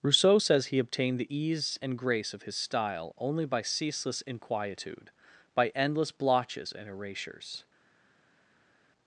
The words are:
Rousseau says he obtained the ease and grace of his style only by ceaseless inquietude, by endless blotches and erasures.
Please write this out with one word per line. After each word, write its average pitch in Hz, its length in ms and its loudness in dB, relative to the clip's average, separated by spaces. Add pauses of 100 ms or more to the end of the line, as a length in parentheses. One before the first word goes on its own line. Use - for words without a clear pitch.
Rousseau 185 360 8
says 151 300 4
he 135 120 2
obtained 127 400 0
the 123 80 -4
ease 151 540 -4
and 131 160 -4
grace 117 380 -2
of 101 80 -14
his 101 120 -10
style 98 640 -4
only 147 300 -2
by 123 160 0
ceaseless - 640 -4
inquietude, 104 800 -6 (460)
by 120 200 4
endless 147 360 2
blotches 127 600 0
and 104 160 -14
erasures. - 800 -12 (1400)